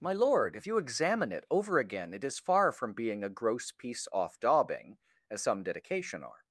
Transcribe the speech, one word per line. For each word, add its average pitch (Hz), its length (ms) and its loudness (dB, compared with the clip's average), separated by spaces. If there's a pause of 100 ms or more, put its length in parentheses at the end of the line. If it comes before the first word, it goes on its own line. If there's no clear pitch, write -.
My 175 100 -2
Lord, 202 460 4
if - 100 -10
you 220 120 0
examine 156 540 0
it 82 160 -6
over 190 300 2
again, 95 340 -2
it 101 120 -8
is 135 160 -6
far 185 320 4
from 110 220 -6
being 104 300 -2
a 101 60 -2
gross 113 420 -2
piece - 400 -10
off 90 280 -2
daubing, 95 580 2 (320)
as 107 140 -6
some 101 240 0
dedication 87 580 -4
are. 57 280 -16